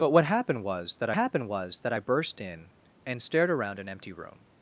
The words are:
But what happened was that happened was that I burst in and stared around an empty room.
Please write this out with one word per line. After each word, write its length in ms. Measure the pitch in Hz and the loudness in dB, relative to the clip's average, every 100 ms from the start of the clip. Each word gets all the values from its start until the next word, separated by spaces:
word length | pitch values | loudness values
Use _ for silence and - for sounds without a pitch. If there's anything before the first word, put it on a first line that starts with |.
But 80 | 156 | 8
what 160 | 165 | 8
happened 380 | 151 220 247 127 | 6 2 0 -2
was 320 | 98 90 87 | -2 -4 -6
that 160 | - 113 | -4 0
happened 360 | 175 254 156 110 | 0 0 -2 -2
was 300 | 101 90 - | -4 -6 -4
that 160 | 120 | -2
I 80 | 113 | -2
burst 400 | 98 135 156 - | 2 0 0 -8
in 300 | 98 85 85 _ _ _ - | -10 -12 -16 _ _ _ -10
and 160 | 123 | -8
stared 260 | - 160 175 | 0 2 2
around 300 | 156 101 98 | 2 -2 -6
an 80 | 98 | -10
empty 240 | 95 - | -10 -12
room. 380 | 85 82 - - _ | -14 -14 -18 -20 _